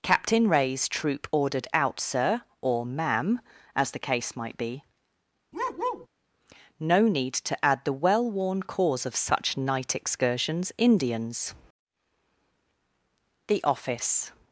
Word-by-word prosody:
"Captain 225 0 +4
Ray's 135 -4 +3
troop 145 -2 -3
ordered 140 -4 0
out, 140 -5 +2
sir," 200 - 0 0.2
or 120 -2 0
"ma'am," 160 - 0 0.3
as 135 0 +1
the - - -8
case 125 -3 -2
might 115 -2 -8
be. 120 +4 -6 2.0
No 175 +8 +5
need 130 -10 0
to - - -1
add 140 -1 +3
the 140 -2 -2
well 210 - +3
worn 190 -2 -2
cause 165 -10 0
of 130 -4 -6
such - - +1
night 135 -1 -1
excursions 145 +8 -1
"Indians." 120 - +2 1.9
The - - +1
office - - 0
140 Hz, 115 wpm, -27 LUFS, 130-185 Hz, 2.0 s, No